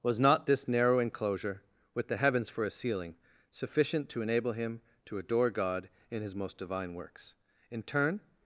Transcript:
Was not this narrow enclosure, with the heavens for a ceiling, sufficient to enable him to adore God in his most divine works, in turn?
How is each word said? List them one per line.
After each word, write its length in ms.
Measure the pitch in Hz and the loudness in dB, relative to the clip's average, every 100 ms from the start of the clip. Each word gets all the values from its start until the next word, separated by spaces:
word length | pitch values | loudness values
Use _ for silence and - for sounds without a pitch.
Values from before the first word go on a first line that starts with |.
Was 160 | 120 117 | 0 4
not 280 | 139 160 - | 6 6 4
this 200 | 139 - | 0 2
narrow 300 | 120 123 127 | 4 4 4
enclosure, 640 | 117 - 107 98 104 98 _ _ _ | 2 -2 -2 0 -4 -8 _ _ _
with 140 | 120 - | -6 -4
the 100 | 104 | 0
heavens 320 | 135 123 113 | 2 2 -2
for 160 | - | -4
a 60 | 104 | -4
ceiling, 440 | - 123 101 85 82 _ _ _ | -2 -4 -4 -6 -12 _ _ _
sufficient 580 | - 123 - 147 160 139 | -10 -2 0 2 0 -4
to 140 | 120 | -4
enable 300 | 110 117 120 | 0 0 0
him 280 | 110 113 113 _ _ | -4 -6 -8 _ _
to 140 | - 104 | -10 -10
adore 320 | 87 117 123 | 0 2 2
God 380 | 104 92 92 95 _ _ | 2 -2 -2 -6 _ _
in 140 | 113 | -6
his 100 | 104 | -6
most 220 | 95 95 - | -6 -8 -8
divine 380 | 90 95 90 | -6 -4 -4
works, 400 | 87 85 - - _ _ _ _ | -8 -12 -16 -20 _ _ _ _
in 140 | 117 | -10
turn? 380 | - 143 147 208 _ _ | -4 0 0 -2 _ _